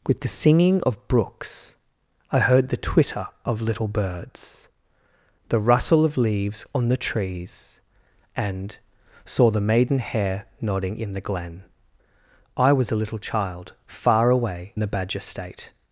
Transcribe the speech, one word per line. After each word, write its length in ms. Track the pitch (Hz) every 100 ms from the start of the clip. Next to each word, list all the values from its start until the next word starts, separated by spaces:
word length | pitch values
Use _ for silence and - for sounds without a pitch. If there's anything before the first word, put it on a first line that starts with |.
| -
With 140 | 131
the 60 | -
singing 540 | - 151 160 180 190
of 260 | - 110 _
brooks, 680 | 127 - _ - - - _ _ _ _ _ _
I 80 | 131
heard 300 | 104 131 131
the 80 | 135
twitter 500 | - - 143 - 98 _
of 160 | - 110
little 260 | 113 107 110
birds, 800 | 107 95 87 - - - - - _ _ _ _ _ _ _ _
the 100 | 117
rustle 440 | 107 120 - 156
of 140 | 156 147
leaves 480 | 113 104 101 104 -
on 160 | 131 120
the 80 | 127
trees, 840 | - 113 95 90 87 - - - _ _ _ _ _
and 440 | - 104 95 98 - _ _ _ -
saw 260 | - - 120
the 100 | 104
maiden 380 | 101 117 123 139
hair 480 | - 117 98 95 - _
nodding 380 | 110 95 92 107
in 160 | 104
the 80 | 98
glen. 440 | 98 92 85 82 - _ _ _ _ _ _ _ _ -
I 160 | 131
was 180 | 139 120
a 40 |
little 240 | 107 107 110
child 540 | - 110 95 87 92 -
far 460 | _ - 123 110 120
away 420 | 127 113 87 90 -
the 80 | 107
Badger 320 | 101 92 95
State. 540 | - - 90 - - _ _